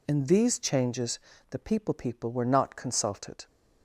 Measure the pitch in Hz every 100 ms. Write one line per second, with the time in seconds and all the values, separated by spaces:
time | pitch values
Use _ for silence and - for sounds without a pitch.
0 | - 147 135 196 240 - - 139 123 120
1 | 120 - - - _ 131 - 220 - 143
2 | 127 - 117 123 120 135 - - 127 -
3 | 107 98 - - - _ _ _